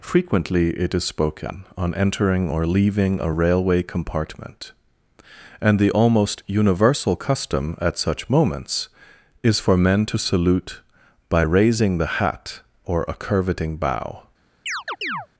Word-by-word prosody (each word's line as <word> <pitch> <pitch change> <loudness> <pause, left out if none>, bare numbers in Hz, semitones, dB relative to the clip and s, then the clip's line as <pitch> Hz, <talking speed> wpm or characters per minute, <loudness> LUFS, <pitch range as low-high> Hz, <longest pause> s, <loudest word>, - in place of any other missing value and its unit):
Frequently 95 - +1
it 90 +2 -3
is 90 - 0
spoken 85 +3 -4
on 85 -2 -3
entering 95 -2 0
or 80 +1 -1
leaving 95 +1 +1
a 80 - -2
railway 90 +2 +2
compartment, 80 -3 -8 0.9
and 105 -1 +4
the 100 0 +3
almost 110 -2 +3
universal 105 +1 +3
custom 85 - -3
at - - -1
such - - -3
moments 70 -2 +1 0.6
is 110 -3 +4
for 95 -3 +3
men 95 +4 +3
to 115 - -3
salute 90 -4 0 0.5
by 85 -1 +3
raising 95 +3 +3
the 80 -3 -2
hat - - -3 0.2
or 85 -1 -2
a - - -7
curveting 90 -5 -3
bow. 65 -4 -5
95 Hz, 125 wpm, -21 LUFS, 85-100 Hz, 0.9 s, and